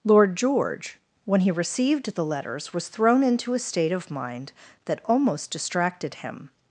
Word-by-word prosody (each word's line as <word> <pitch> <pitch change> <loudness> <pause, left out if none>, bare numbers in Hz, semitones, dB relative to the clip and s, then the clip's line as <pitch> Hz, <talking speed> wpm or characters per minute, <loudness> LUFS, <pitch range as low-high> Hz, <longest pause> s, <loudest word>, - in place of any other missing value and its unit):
Lord 210 -4 +7
George 255 +9 -1 0.3
when 200 -2 +3
he 190 +1 +3
received 255 - -1
the 170 - -1
letters 150 0 -6
was 175 -1 -4
thrown 230 +4 +4
into 245 -1 +1
a 250 - 0
state 175 -9 -1
of 185 -3 -4
mind 130 -1 -8 0.3
that 155 -3 -3
almost 230 - +1
distracted 175 0 -2
him. - - -12
185 Hz, 160 wpm, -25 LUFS, 160-240 Hz, 0.3 s, Lord